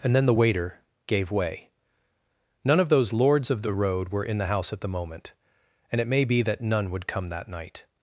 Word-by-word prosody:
And 125 -1 +3
then 135 0 +5
the 125 - +5
waiter 110 -6 +2 0.3
gave 100 -4 0
way. 95 -6 -3 0.9
None 145 +7 +5
of 185 - +2
those 135 -9 +4
lords 135 +3 +3
of 120 -6 -1
the 105 -3 -2
road 95 -2 -1
were 100 +1 -3
in 110 -2 -3
the 100 -2 -2
house 100 0 -1
at 110 - -7
the 100 - -5
moment, 85 -3 -8 0.6
and 120 - +1
it 115 - -2
may 135 +2 +3
be 120 -1 +2
that 110 -1 -2
none 110 -4 -1
would 95 -1 -7
come 90 -2 -4
that 85 0 -8
night. 85 -3 -11
105 Hz, 225 wpm, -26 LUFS, 95-120 Hz, 0.9 s, then